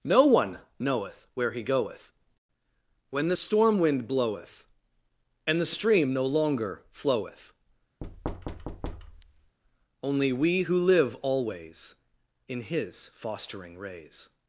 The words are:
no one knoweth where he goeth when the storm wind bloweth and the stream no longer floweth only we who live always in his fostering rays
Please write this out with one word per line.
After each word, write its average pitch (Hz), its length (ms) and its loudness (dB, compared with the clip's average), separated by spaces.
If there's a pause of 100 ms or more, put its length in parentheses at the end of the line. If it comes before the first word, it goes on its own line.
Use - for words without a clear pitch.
no 214 220 6
one 127 320 4 (220)
knoweth 120 560 -4
where 120 160 -2
he 120 100 -8
goeth 120 500 -4 (1000)
when 143 160 -2
the 175 100 2
storm 214 440 4
wind 139 280 2
bloweth 117 580 -4 (800)
and 160 140 2
the 165 60 0
stream 170 480 2
no 131 100 0
longer 135 680 0
floweth - 640 -2 (2500)
only 139 300 0
we 170 320 2
who 175 140 0
live 175 440 4
always 107 760 -4 (500)
in 123 140 -6
his 110 520 -6
fostering 95 640 -8
rays 90 520 -12 (200)